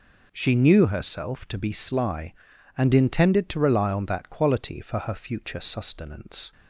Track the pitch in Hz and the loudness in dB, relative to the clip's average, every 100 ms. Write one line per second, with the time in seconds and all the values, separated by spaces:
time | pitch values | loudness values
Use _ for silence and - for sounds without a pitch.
0 | _ _ _ - - 123 135 202 139 98 | _ _ _ -4 0 4 6 6 4 0
1 | - - 78 127 - 98 104 98 - 127 | -2 -4 -6 -10 -10 -6 -4 -2 -2 -2
2 | 120 78 82 - - - - - 131 131 | -2 -4 -10 -16 -20 -20 -14 0 4 4
3 | 131 - 175 196 185 156 147 113 101 98 | 4 4 4 4 -2 0 2 2 2 -2
4 | 98 92 - - 151 127 - - - 113 | -4 -6 -8 -2 0 0 -4 -12 -8 -6
5 | - 101 - 113 - - - - - - | -6 -10 -8 -8 -8 -6 -4 -2 -4 -4
6 | 78 73 - - - _ | -10 -14 -10 -8 -8 _